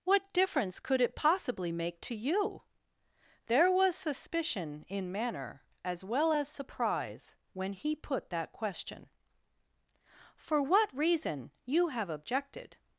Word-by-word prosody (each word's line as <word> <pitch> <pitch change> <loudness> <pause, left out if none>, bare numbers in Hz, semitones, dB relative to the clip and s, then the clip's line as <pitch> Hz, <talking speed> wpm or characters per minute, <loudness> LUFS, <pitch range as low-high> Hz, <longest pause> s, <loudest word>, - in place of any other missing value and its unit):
"What 395 +1 +3
difference 360 - +2
could 265 -1 +1
it 245 - +3
possibly 265 - +2
make 170 0 -3
to 240 - -5
you?" 340 - 0 0.8
There 320 +11 +6
was 375 -1 +5
suspicion 255 - -3
in 190 -2 -4
manner, 225 +5 -4 0.2
as 180 0 -3
well 285 +11 +3
as 295 -2 +1
surprise, 280 -3 -3 0.2
when 190 +1 -4
he 300 +10 -1
put 285 -4 -4
that 165 -2 -3
question. 210 -4 -6 1.3
"For 300 -2 +1
what 385 +2 +4
reason 300 - 0
you 335 +7 +4
have 230 - -3
objected?" 265 - -4
265 Hz, 130 wpm, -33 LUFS, -, 1.3 s, There